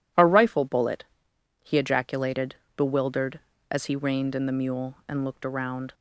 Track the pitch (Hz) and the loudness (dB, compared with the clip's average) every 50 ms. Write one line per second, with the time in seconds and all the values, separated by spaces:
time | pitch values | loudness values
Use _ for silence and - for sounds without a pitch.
0 | _ _ _ - 175 170 180 208 233 226 - 165 - - - 127 117 117 - _ | _ _ _ 6 6 8 8 6 6 6 2 -2 -2 0 0 0 0 0 -4 _
1 | - _ _ _ _ _ _ _ _ _ _ _ _ - - 147 135 - 131 127 | -10 _ _ _ _ _ _ _ _ _ _ _ _ 0 0 0 2 2 0 0
2 | 127 - - 135 131 131 131 131 131 131 - _ _ _ _ - 147 135 135 139 | 0 -2 -4 -4 -2 -2 -2 -4 -6 -6 -8 _ _ _ _ -2 0 2 2 0
3 | 131 135 131 139 135 131 127 - _ _ _ _ _ _ 147 143 - - 139 139 | 0 0 -2 -2 -4 -4 -6 -12 _ _ _ _ _ _ -6 -4 -2 -4 -4 -2
4 | 143 139 135 135 135 135 131 131 135 131 131 131 131 131 127 127 131 131 131 _ | -2 -2 0 0 -2 -2 -2 -2 -2 -2 -2 -2 -2 -4 -4 -4 -6 -8 -12 _
5 | _ - 147 139 135 135 - _ - 135 131 135 127 127 127 127 131 127 - _ | _ -6 -6 -4 -4 -4 -6 _ -10 -8 -6 -6 -6 -6 -6 -8 -8 -10 -12 _